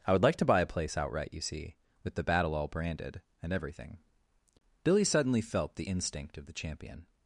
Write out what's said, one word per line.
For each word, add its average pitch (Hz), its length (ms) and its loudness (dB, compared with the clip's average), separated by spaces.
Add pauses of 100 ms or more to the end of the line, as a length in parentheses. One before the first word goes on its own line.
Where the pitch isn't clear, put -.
I 95 60 4
would 92 100 6
like 143 140 6
to 185 80 2
buy 107 160 6
a 85 40 4
place 80 320 -4
outright, 73 360 -4
you 78 80 -8
see, 80 340 -8 (280)
with - 120 -6
the 85 80 -2
battle 85 320 2
all 76 120 -2
branded, 82 540 -6 (200)
and 85 120 -4
everything." 78 460 -8 (840)
Billy 196 200 6
suddenly 127 380 4
felt 87 340 -2
the 82 100 -6
instinct 82 560 -4
of 73 80 -12
the 80 80 -16
champion. - 540 -10 (180)